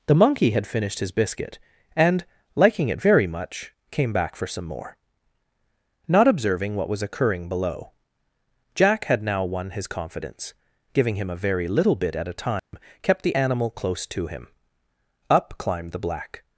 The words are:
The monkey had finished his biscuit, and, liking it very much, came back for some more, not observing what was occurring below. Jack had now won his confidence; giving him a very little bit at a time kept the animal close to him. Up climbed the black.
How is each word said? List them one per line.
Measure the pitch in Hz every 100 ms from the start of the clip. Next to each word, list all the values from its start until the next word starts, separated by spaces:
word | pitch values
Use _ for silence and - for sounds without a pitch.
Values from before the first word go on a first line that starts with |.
| -
The |
monkey | 151 240 285 135
had | 107 98
finished | 117 101 -
his | 95
biscuit, | - 107 - - - _ _ _
and, | - 165 180 - _ _
liking | - 202 - 131
it | 82
very | 196 190 92
much, | 82 87 - - _ _
came | - 123
back | 98 82
for | - 92
some | -
more, | 85 64 - _ _ _ _ _ _ _ _ _ _ _ -
not | 180 254
observing | 185 107 90 101
what | 104 85
was | 101
occurring | 101 - 120 90 87
below. | 90 90 - - _ _ _ _ _ _ _ _
Jack | - 196 214
had | - 120
now | 107 98
won | 92 92 95
his | 101 -
confidence; | - 82 - 73 - - _ _ _ _
giving | 139 120
him | 98 95
a | 87
very | 98 92 87
little | 107 202
bit | 110 90
at | 76 87
a |
time | - - 101 _ - - _
kept | - -
the | 180
animal | 139 131 120 117
close | - 95 87 -
to | - 80
him. | 73 60 _ _ _ _ _ _ _ _
Up | 160 - -
climbed | - 87 85
the | 92
black. | 85 80 - - _